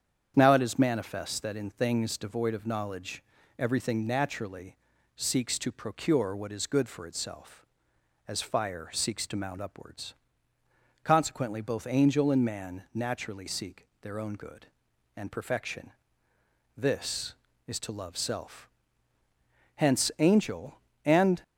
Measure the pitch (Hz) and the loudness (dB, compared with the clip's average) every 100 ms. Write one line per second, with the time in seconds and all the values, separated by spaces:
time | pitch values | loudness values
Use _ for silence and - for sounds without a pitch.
0 | _ _ _ - 135 139 123 - 127 113 | _ _ _ 8 8 8 4 2 2 0
1 | - 95 90 - 110 104 101 - 120 117 | -6 -8 -8 -6 -6 -6 -10 -2 0 2
2 | 113 - 104 117 117 107 110 107 104 92 | 0 -4 -6 -2 -2 -2 -4 -4 -4 -8
3 | 92 - _ _ _ - 123 127 - 110 | -12 -14 _ _ _ -4 0 0 0 -2
4 | 110 127 143 - 107 92 92 _ _ _ | 0 0 0 -4 -8 -10 -14 _ _ _
5 | _ - - 135 120 - 131 - 107 - | _ -6 -2 0 -2 -4 -4 -6 -10 -4
6 | - 147 98 101 104 104 - 139 123 - | 2 2 2 -6 -8 -8 0 0 0 -8
7 | 85 - - 82 - - _ _ _ _ | -10 -8 -8 -10 -18 -20 _ _ _ _
8 | _ _ - 101 - 117 104 87 80 - | _ _ -8 -6 0 0 0 -6 -8 -2
9 | - 110 - 104 95 92 98 - - - | -2 -4 -4 -4 -6 -8 -10 -10 -18 -14
10 | - - _ _ _ _ _ _ _ _ | -14 -16 _ _ _ _ _ _ _ _
11 | - 160 147 - 123 107 110 113 127 131 | 4 4 4 -4 -4 -4 -4 -6 0 6
12 | 143 139 143 135 120 101 92 90 - 113 | 6 6 4 4 2 -2 -10 -12 -10 -6
13 | 120 123 - 98 92 - 95 - _ _ | -4 -4 -8 -10 -8 -6 -8 -12 _ _
14 | 104 104 107 104 - - - _ _ _ | -10 -8 -6 -8 -12 -16 -20 _ _ _
15 | _ - 98 - - 120 - - - _ | _ -12 -8 -8 -4 -4 -4 -12 -14 _
16 | _ _ _ _ _ _ _ - 135 113 | _ _ _ _ _ _ _ -2 -2 0
17 | - - - - _ _ - 117 - 104 | -4 -6 -8 -14 _ _ -10 -8 -8 -8
18 | 90 - - 104 - - - _ _ _ | -8 -6 -4 -4 -6 -18 -20 _ _ _
19 | _ _ _ _ _ _ _ - 151 127 | _ _ _ _ _ _ _ 2 4 4
20 | - - 160 214 - 87 110 - _ _ | 0 4 6 6 4 -8 -10 -16 _ _
21 | 147 160 190 180 _ | 4 6 6 2 _